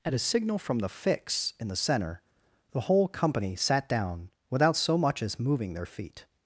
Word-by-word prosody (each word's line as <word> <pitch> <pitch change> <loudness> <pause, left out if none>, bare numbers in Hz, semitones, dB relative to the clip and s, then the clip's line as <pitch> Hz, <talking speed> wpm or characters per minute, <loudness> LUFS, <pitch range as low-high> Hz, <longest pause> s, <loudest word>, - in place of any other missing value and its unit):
At - - -1
a - - 0
signal 220 - +1
from 130 -10 -2
the 95 -3 -2
Fix - - -1
in 115 - -6
the 95 - -6
center, 90 -3 0 0.5
the - - -2
whole 195 +1 +4
company 140 - -1
sat 135 +8 +2
down 90 -6 -3 0.2
without 150 +4 +4
so 165 0 +3
much 140 -6 +1
as 110 -3 -4
moving 120 -7 -1
their 85 +1 -7
feet. 80 - -13
120 Hz, 195 wpm, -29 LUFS, -, 0.5 s, whole